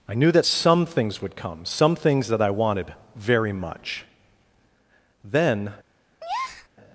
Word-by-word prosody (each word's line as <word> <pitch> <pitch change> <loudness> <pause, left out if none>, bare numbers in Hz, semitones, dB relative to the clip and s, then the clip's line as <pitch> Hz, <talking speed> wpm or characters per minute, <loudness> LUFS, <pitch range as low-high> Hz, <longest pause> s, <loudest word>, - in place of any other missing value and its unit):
I 100 - -9
knew 145 +9 +5
that 170 -1 +5
some 165 +1 +5
things 130 - -3
would 100 - -9
come, 85 -1 -11
some 155 - +3
things 145 -6 +1
that 110 -1 0
I 105 - +3
wanted 100 -7 -2 0.2
very 110 -1 +1
much. 90 -4 -8 1.2
"Then 105 -5 0
115 Hz, 130 wpm, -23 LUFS, 100-155 Hz, 1.2 s, knew